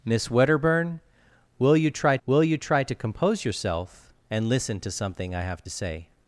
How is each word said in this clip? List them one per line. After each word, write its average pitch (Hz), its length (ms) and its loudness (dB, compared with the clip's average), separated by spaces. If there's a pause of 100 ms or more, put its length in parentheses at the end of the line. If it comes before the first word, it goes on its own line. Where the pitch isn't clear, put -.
"Miss 113 280 -2
Wedderburn, 160 680 2 (600)
will 139 180 6
you 156 140 2
try 139 360 0
will 147 180 4
you 160 140 0
try 139 260 0
to 127 120 -4
compose 175 500 -2
yourself, 92 680 -4 (180)
and 110 180 -2
listen 120 320 -2
to 98 100 -8
something 92 440 -6
I 90 80 -4
have 90 220 -8
to - 80 -14
say?" 82 380 -8 (200)